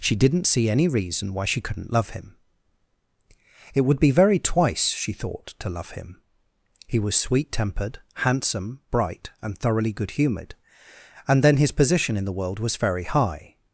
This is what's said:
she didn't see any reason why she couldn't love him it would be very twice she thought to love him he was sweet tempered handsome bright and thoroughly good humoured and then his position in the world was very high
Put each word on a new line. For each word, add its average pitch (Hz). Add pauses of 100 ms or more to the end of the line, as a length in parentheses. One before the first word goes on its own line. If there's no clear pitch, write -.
she -
didn't 135
see 113
any 143
reason 98
why 95
she 107
couldn't 95
love 117
him 92 (1400)
it 139
would 135
be 143
very 190
twice -
she -
thought -
to -
love 85
him - (680)
he 117
was 104
sweet -
tempered 104 (160)
handsome 127 (100)
bright 98 (120)
and 104
thoroughly 110
good 101
humoured 120 (720)
and 135
then 147
his 143
position 120
in 95
the 98
world 95
was 113
very 90
high 92 (160)